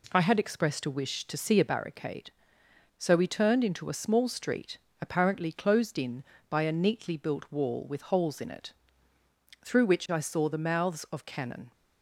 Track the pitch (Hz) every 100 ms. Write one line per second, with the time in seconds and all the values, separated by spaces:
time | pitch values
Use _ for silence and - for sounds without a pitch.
0 | - 180 170 226 - - 156 - 151 135
1 | 135 - - - - 208 147 131 - -
2 | - 92 - _ _ _ _ _ _ _
3 | - 170 180 - 214 247 233 165 151 151
4 | - 220 247 - - - - - _ _
5 | - 185 180 196 165 - 202 220 220 -
6 | 127 120 - - _ 156 156 165 190 233
7 | - 160 156 143 - 147 131 123 135 143
8 | - 185 165 - 117 - - _ _ _
9 | _ _ _ _ _ - - 247 226 175
10 | - 165 - 165 151 156 165 170 180 160
11 | - 151 - - 123 - 123 _ _ _